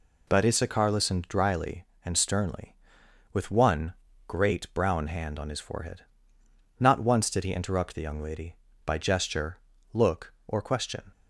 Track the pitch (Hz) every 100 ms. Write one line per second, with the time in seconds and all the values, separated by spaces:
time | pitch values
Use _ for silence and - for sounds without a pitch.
0 | _ _ _ 98 110 - 123 - 107 104
1 | - 92 87 98 98 85 - 87 - _
2 | - 82 - 98 202 - - _ _ -
3 | - _ _ 98 - 101 123 78 80 -
4 | _ - - 85 101 90 - - 95 85
5 | 76 85 80 73 76 73 - - 85 -
6 | _ _ _ _ _ _ _ _ 127 -
7 | 113 120 - 98 92 92 90 92 90 -
8 | 78 76 76 78 80 - _ - - 80
9 | - 92 - - 78 - _ _ _ 110
10 | 107 78 - _ - 107 - 127 - -
11 | - _